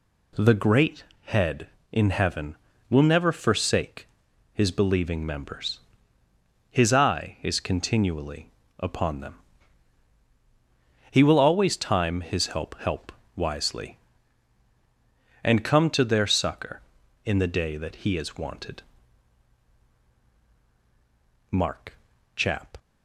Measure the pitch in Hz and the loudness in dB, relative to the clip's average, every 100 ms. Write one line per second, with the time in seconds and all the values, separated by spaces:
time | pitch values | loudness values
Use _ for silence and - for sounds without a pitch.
0 | _ _ _ - 107 107 110 117 160 - | _ _ _ 2 4 4 4 4 2 -4
1 | - _ - 110 85 73 - _ _ 110 | -20 _ -2 0 0 -4 -14 _ _ 0
2 | 104 87 92 - 73 - _ _ _ 123 | 0 2 -2 -2 -10 -12 _ _ _ 4
3 | 156 170 170 160 - 104 - 98 - - | 6 4 0 0 0 0 0 0 -2 -14
4 | - _ _ _ _ - 98 90 98 92 | -20 _ _ _ _ -2 -2 2 2 2
5 | 85 80 78 73 69 - - - _ _ | 0 -4 -6 -8 -10 -12 -12 -12 _ _
6 | _ _ _ _ _ _ _ - 113 131 | _ _ _ _ _ _ _ 2 4 4
7 | 139 78 87 - 90 - - 92 - 113 | 2 0 -8 -8 -6 -6 -2 -2 0 0
8 | 98 78 71 71 - _ _ - 92 - | 0 -2 -10 -14 -18 _ _ -10 -8 -4
9 | 87 71 69 - _ _ _ _ _ _ | -4 -4 -12 -18 _ _ _ _ _ _
10 | _ _ _ _ _ _ _ _ _ _ | _ _ _ _ _ _ _ _ _ _
11 | _ 131 143 156 143 180 196 - - 95 | _ 4 6 6 6 4 0 -2 0 0
12 | 85 90 87 92 - 80 - - - 76 | 0 -4 -4 -4 -4 -6 -8 -6 -6 -6
13 | - - _ - 80 73 - 58 - - | -10 -20 _ -4 -4 -2 -6 -8 -12 -16
14 | _ _ _ _ _ _ _ _ _ _ | _ _ _ _ _ _ _ _ _ _
15 | _ _ _ _ - 113 - 147 160 - | _ _ _ _ 0 0 4 2 2 0
16 | 117 110 104 - 82 - - - _ _ | 2 2 2 0 -2 -8 -16 -16 _ _
17 | _ _ - 101 90 90 80 76 78 - | _ _ -2 0 2 -2 -4 -6 -10 -6
18 | 104 85 73 - 71 - - - - _ | -4 -4 -6 -10 -10 -10 -16 -18 -20 _
19 | _ _ _ _ _ _ _ _ _ _ | _ _ _ _ _ _ _ _ _ _
20 | _ _ _ _ _ _ _ _ _ _ | _ _ _ _ _ _ _ _ _ _
21 | _ _ _ _ _ 95 87 - - - | _ _ _ _ _ -2 -2 -4 -18 -20
22 | _ _ _ - 98 80 - - _ _ | _ _ _ -4 -4 -4 -10 -20 _ _